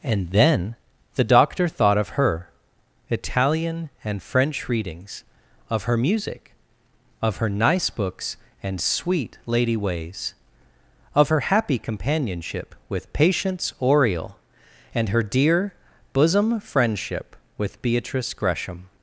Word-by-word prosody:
And 100 - -1
then 110 - +4 0.4
the 130 - +4
doctor 130 - +5
thought 105 -10 +3
of 105 -1 0
her 90 -11 0 0.6
Italian 160 +5 0
and 105 -3 -4
French 130 +1 0
readings, 100 -5 -4 0.5
of 110 -2 -1
her 120 -1 +1
music, 190 - -2 0.7
of 110 -4 0
her 115 - 0
nice 115 - +3
books, 95 -4 -4 0.3
and 95 -1 -4
sweet 175 - 0
lady 120 0 +1
ways, 90 -4 -4 0.8
of 150 0 +5
her 155 -1 +3
happy 150 - +2
companionship 110 - -4
with - - -6
Patience 185 +3 +2
Oriel, 125 - +2 0.6
and 115 -3 0
her 115 +3 +2
dear, 160 - +2 0.4
bosom 205 +10 +3
friendship 120 - -1 0.2
with 105 -2 -5
Beatrice 125 +1 -1
Gresham. 90 -1 -3
120 Hz, 115 wpm, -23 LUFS, 100-150 Hz, 0.8 s, doctor